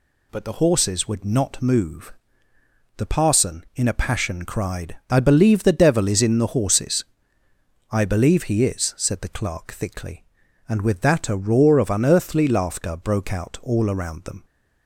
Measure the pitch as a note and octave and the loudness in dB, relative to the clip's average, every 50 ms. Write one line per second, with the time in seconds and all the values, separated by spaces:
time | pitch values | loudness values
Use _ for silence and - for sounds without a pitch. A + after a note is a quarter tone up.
0 | _ _ _ _ _ _ - G#2+ - A2+ G#2+ - D#3 E3+ F3+ - - G#2 F#2 F2+ | _ _ _ _ _ _ -14 -10 -10 -10 -2 0 2 2 2 2 0 -2 -2 -6
1 | - - G#2+ F#2+ - G2+ G#2+ C3 C#3 - - - C3 B2+ B2+ A#2+ F#2 D#2 D2+ - | -4 -4 -6 -6 -4 0 0 0 0 -2 -6 -4 0 2 2 2 0 -2 -8 -14
2 | - - - _ _ _ _ _ _ _ _ _ _ _ _ _ _ _ _ - | -18 -20 -20 _ _ _ _ _ _ _ _ _ _ _ _ _ _ _ _ -10
3 | A2 - - D3+ D#3 D#3+ C#3+ - - F2+ D#2+ D#2+ - - _ - B2 A#2+ - - | -6 -4 0 0 2 2 2 2 0 -2 -6 -14 -18 -12 _ -2 -2 0 0 -2
4 | - - A2 - - - F#2+ F2 F2 - - A2+ G2+ F#2 F#2 F2+ E2+ D#2+ - - | -2 -2 -2 -4 -4 -6 -6 -10 -10 -8 -6 -4 -4 -4 -6 -8 -10 -12 -14 -18
5 | _ _ B2+ C3 B2 D3 C#3+ D3+ F#3+ A3 G#3+ F#3+ - G3+ E3+ - F3+ D#3 A#2+ A2+ | _ _ 2 4 6 6 6 6 8 6 6 6 4 2 4 6 6 6 6 4
6 | G2 G2+ G#2 G#2+ A#2+ A2+ A2+ A#2 A#2 G#2+ - C3+ G#2 F#2+ - - - - - - | 0 2 2 2 2 2 2 2 0 0 -2 -4 0 0 0 -2 -2 -4 -8 -8
7 | - _ _ _ _ _ _ _ _ _ _ _ _ _ _ _ _ _ - A2 | -8 _ _ _ _ _ _ _ _ _ _ _ _ _ _ _ _ _ -2 -2
8 | G#2+ F#2 G#2 G#2 B2 D3 F3+ E3+ - - G#2 G#2 B2+ A2 - - - - - - | 0 0 2 2 4 4 4 2 0 -2 0 0 0 0 -2 -4 -8 -8 -6 -6
9 | - - G2+ - - - _ - A2 F2+ E2 E2+ - - - - A2 F#2+ - - | -6 -6 -4 -6 -10 -12 _ -8 -8 -6 -8 -10 -12 -16 -10 -10 -10 -10 -8 -12
10 | - F2+ E2 - _ _ _ _ _ _ _ _ _ - A2 G#2+ G2 A2+ G#2 - | -12 -12 -14 -16 _ _ _ _ _ _ _ _ _ -6 -6 -2 -2 -2 -2 0
11 | - C#3 E3 D#3 - - G#2+ F#2+ G2 G#2 A2+ B2 D3 D3+ D3+ C3+ G#2+ - G2+ G#2 | 0 0 0 0 -2 -4 -6 -4 -2 0 2 4 6 6 6 4 2 0 -2 0
12 | A#2 C3+ E3+ F3+ - - - D#3 D#3 C#3 A#2 G2+ F#2 E2+ - - - F#2+ E2 E2 | 2 4 4 2 2 -2 -2 -2 0 2 0 0 -2 -4 -8 -8 -10 -10 -10 -6
13 | - G#2+ G#2 G2+ F#2+ - G2+ F2+ E2+ - - - - B2+ A#2+ A#2 A2+ G#2 G2 F#2+ | -2 -2 -2 -2 -2 -4 -8 -8 -8 -12 -16 -14 -6 -2 -2 0 0 0 -2 -4
14 | F2 E2 D#2+ D#2 - - - G2 - _ _ _ _ _ _ _ _ | -6 -8 -10 -12 -14 -14 -16 -16 -20 _ _ _ _ _ _ _ _